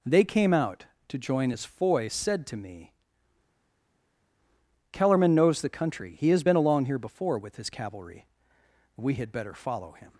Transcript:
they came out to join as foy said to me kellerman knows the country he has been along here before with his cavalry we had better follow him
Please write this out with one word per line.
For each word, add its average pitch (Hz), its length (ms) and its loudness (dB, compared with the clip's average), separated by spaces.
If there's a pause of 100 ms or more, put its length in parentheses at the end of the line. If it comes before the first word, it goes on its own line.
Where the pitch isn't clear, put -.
they 165 180 6
came 196 300 2
out 123 320 -2 (240)
to 139 100 -8
join 131 320 -2
as 123 160 -6
foy 160 420 0
said 180 400 -4
to 117 100 -10
me 90 360 -16 (2000)
kellerman 185 420 4
knows 160 280 4
the 135 80 -4
country - 500 -8
he 151 100 2
has 175 140 4
been 175 160 4
along 151 300 4
here 135 120 -4
before 120 400 -4
with 101 160 -12
his - 140 -12
cavalry 98 560 -12 (720)
we 131 180 -2
had 113 160 -6
better 104 240 -8
follow 95 380 -8
him - 160 -20 (100)